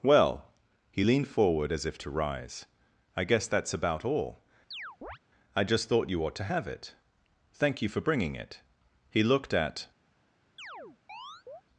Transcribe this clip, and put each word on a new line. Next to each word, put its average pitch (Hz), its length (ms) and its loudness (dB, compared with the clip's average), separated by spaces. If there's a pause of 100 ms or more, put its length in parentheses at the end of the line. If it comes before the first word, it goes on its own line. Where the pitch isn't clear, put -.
"Well" 98 480 4 (380)
he 95 160 0
leaned 131 240 4
forward 80 460 2
as 76 100 -4
if 78 140 -6
to - 120 -10
rise 69 560 -4 (520)
"I 92 80 -2
guess 107 220 2
that's - 260 -2
about 82 320 -2
all. 110 360 -4 (1120)
I - 80 2
just 110 240 0
thought 120 220 2
you 85 160 -2
ought 76 100 -6
to 98 180 -6
have 170 160 -4
it." - 280 -14 (580)
"Thank 143 300 0
you 104 60 0
for 101 120 -2
bringing 98 320 0
it." - 280 -12 (500)
He 110 100 4
looked 127 320 2
at 80 320 0 (1900)